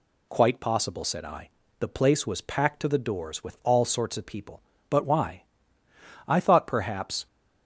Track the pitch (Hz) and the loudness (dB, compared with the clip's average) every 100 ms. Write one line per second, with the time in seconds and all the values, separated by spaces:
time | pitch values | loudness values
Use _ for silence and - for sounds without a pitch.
0 | _ _ _ - 120 123 117 113 - 87 | _ _ _ 4 4 4 -2 -2 -2 -6
1 | - 85 80 76 - _ _ _ 104 - | -8 -8 -10 -12 -16 _ _ _ -8 2
2 | 135 147 - 92 - - 147 - 151 143 | 2 2 -2 -6 -6 0 0 0 -2 -2
3 | 117 95 80 78 92 - 123 123 120 - | -2 -6 -8 -10 -12 -6 2 4 4 -2
4 | 113 - - 104 - - _ _ _ 143 | -4 -6 -10 -12 -12 -20 _ _ _ 0
5 | 139 151 95 82 _ _ _ _ _ _ | 2 0 0 -8 _ _ _ _ _ _
6 | - - - 165 190 170 - 120 95 95 | -20 -20 0 2 6 4 4 -4 -2 -6
7 | - - - _ _ _ | -6 -8 -10 _ _ _